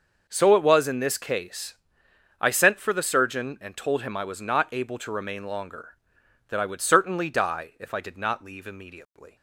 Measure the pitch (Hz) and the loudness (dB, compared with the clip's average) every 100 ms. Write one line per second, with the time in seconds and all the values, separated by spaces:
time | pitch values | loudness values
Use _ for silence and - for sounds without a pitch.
0 | _ _ _ - 185 208 151 156 139 127 | _ _ _ 4 8 8 8 6 4 -2
1 | 135 - - 113 87 - - _ _ _ | -2 -4 -4 -4 -4 -12 -14 _ _ _
2 | _ _ _ _ 123 - 180 208 - 185 | _ _ _ _ 0 6 4 4 -2 -2
3 | - 135 127 131 127 143 101 92 - 139 | 2 2 2 -2 -8 -10 -14 -8 -2 -2
4 | 113 98 95 95 104 131 147 123 120 123 | -2 -6 -6 -8 -2 0 0 -4 -6 -8
5 | - 104 98 101 101 101 95 - - _ | -6 -6 -6 -10 -8 -8 -10 -16 -20 _
6 | _ _ _ _ _ 104 101 95 - 170 | _ _ _ _ _ -4 -4 -4 4 4
7 | 190 175 170 123 92 82 82 _ 90 101 | 4 -6 -2 0 -2 -2 -10 _ -8 -8
8 | 95 92 107 - 98 95 101 98 92 87 | -8 -6 -4 -4 -8 -14 -14 -14 -16 -18
9 | - _ - _ | -20 _ -20 _